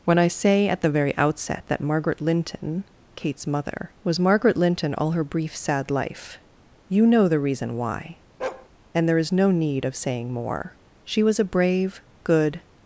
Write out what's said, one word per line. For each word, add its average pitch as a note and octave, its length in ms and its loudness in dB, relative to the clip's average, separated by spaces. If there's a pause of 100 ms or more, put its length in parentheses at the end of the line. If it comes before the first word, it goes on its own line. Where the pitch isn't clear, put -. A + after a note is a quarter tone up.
When E3+ 140 4
I F3 100 4
say G3+ 400 2
at - 140 -2
the E3 80 2
very C#3+ 260 0
outset - 520 -2
that - 140 -4
Margaret D3+ 400 -2
Linton, E3 640 -4 (300)
Kate's - 300 -6
mother, - 480 -6 (100)
was E3+ 160 0
Margaret G3+ 380 4
Linton F3 380 0
all D#3 160 -2
her E3 120 -2
brief D#3 320 -4
sad C#3 360 -4
life, - 480 -6 (480)
you G#3 180 4
know A#3 220 6
the D#3 120 2
reason B2 380 -2
why, A#2+ 420 -6 (760)
and E3 140 2
there E3 100 2
is D#3+ 140 0
no F#3+ 180 4
need D3+ 340 0
of C3+ 120 -4
saying B2 360 -4
more. A#2+ 460 -6 (260)
She - 180 0
was G#3+ 160 2
a G#3+ 60 2
brave, F#3 560 0 (240)
good D#3 360 2 (240)